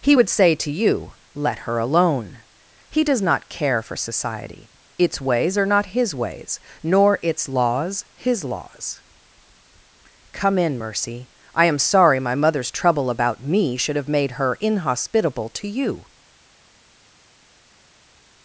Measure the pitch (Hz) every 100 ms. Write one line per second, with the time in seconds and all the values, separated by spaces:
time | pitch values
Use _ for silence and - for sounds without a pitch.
0 | - 285 214 - 180 156 - 151 214 107
1 | 76 - _ 143 139 110 - 117 113 160
2 | 180 139 104 117 _ _ _ _ _ 311
3 | 294 254 185 139 - - 143 120 - -
4 | - - 123 110 110 - 113 _ _ -
5 | 170 - 131 120 156 190 196 202 196 208
6 | 233 143 107 76 - - - - 160 190
7 | 202 208 165 - - 131 120 123 175 196
8 | - _ 254 226 143 95 - - - -
9 | _ _ _ _ _ _ _ _ _ _
10 | _ _ _ - 196 190 170 127 110 104
11 | - 120 127 _ - - 170 143 - 196
12 | 170 131 127 135 151 151 123 - 175 151
13 | 127 120 120 - 135 190 160 123 - 147
14 | 135 151 139 127 131 120 214 214 156 123
15 | - 220 170 123 113 - 208 220 262 80
16 | - _ _ _ _ _ _ _ _ _
17 | _ _ _ _ _ _ _ _ _ _
18 | _ _ _ _